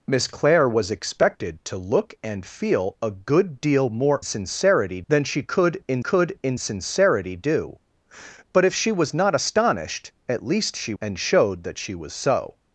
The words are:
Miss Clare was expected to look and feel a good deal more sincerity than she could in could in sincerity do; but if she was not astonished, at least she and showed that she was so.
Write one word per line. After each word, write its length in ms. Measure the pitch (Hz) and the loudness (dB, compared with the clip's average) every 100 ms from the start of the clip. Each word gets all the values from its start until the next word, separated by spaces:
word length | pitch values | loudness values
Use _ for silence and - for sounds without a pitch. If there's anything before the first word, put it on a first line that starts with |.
| - | 0
Miss 200 | 135 - | 0 0
Clare 400 | - 147 170 135 | 0 4 6 4
was 220 | 113 95 | 2 0
expected 720 | 104 - - 185 - 98 80 | -4 -6 2 2 2 -8 -8
to 120 | - 98 | -10 -10
look 380 | 92 143 214 - | 0 0 0 -12
and 200 | 110 101 | -8 -8
feel 540 | - - 220 127 95 - | -10 -6 -2 0 -2 -4
a 80 | 113 | -8
good 500 | 95 98 151 196 135 | -6 2 2 2 -2
deal 300 | 151 139 135 | 2 2 2
more 280 | 110 143 139 | 0 0 0
sincerity 800 | - 110 92 - 190 175 98 90 - | -2 -8 -6 2 4 4 0 -6 0
than 160 | 147 | 0
she 200 | 135 151 | 2 -4
could 400 | - - 175 160 - | -2 2 2 0 -4
in 140 | 127 | -4
could 400 | 117 185 175 - | 2 2 2 -2
in 140 | 135 123 | -4 -4
sincerity 800 | - 101 - - 190 117 92 90 | -6 -6 -4 2 2 2 -2 -6
do; 440 | 143 151 78 - _ _ _ - - - _ | -2 -2 -2 -12 _ _ _ -20 -20 -20 _
but 100 | 185 | 2
if 100 | 180 | 2
she 180 | - 226 | 2 -2
was 200 | 196 147 | 0 0
not 220 | 151 196 | 2 2
astonished, 800 | 143 - 214 233 104 78 - - _ - | 0 0 2 2 0 -6 -12 -14 _ -6
at 120 | 123 | -4
least 360 | 110 208 - - | -2 -2 -2 -6
she 160 | - 101 | -8 -6
and 180 | 107 90 | -6 -6
showed 460 | - 185 110 90 | 2 4 4 0
that 120 | 87 - | -10 -10
she 200 | - 90 | -10 -10
was 180 | 73 | -10
so. 400 | - 143 113 - _ _ | -4 0 0 -2 _ _